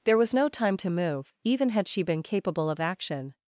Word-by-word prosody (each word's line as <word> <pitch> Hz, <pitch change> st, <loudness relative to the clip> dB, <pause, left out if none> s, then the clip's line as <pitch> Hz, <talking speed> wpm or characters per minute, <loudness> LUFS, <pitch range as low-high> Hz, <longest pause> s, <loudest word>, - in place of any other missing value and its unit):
There 220 Hz, 0 st, +6 dB
was 230 Hz, 0 st, +4 dB
no 275 Hz, +3 st, +4 dB
time 205 Hz, -8 st, +1 dB
to 190 Hz, -, -2 dB
move, 165 Hz, -6 st, -2 dB
even 260 Hz, +3 st, +2 dB
had 205 Hz, -5 st, 0 dB
she 195 Hz, -, +2 dB
been 165 Hz, -3 st, -1 dB
capable 175 Hz, -5 st, -2 dB
of 155 Hz, +1 st, -4 dB
action. 150 Hz, -5 st, -3 dB
185 Hz, 220 wpm, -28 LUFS, 160-225 Hz, -, There